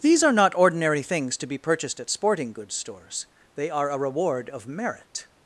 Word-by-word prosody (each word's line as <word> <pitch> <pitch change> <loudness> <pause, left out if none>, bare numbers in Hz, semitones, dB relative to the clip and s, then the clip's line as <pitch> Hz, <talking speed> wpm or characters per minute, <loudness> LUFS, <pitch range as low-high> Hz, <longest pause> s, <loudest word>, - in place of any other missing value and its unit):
These 325 +3 +6
are 300 -3 +7
not 200 -4 +6
ordinary 165 -5 +4
things 135 -4 -2
to - - -7
be 140 -1 -7
purchased 160 -5 -1
at 125 - -11
sporting 200 - 0
goods 105 -4 -12
stores; - - -7 0.3
they 145 +2 -4
are 145 -2 -1
a 140 - -3
reward 135 -2 -2
of - - -13
merit. - - -7
150 Hz, 200 wpm, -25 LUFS, 135-185 Hz, 0.3 s, are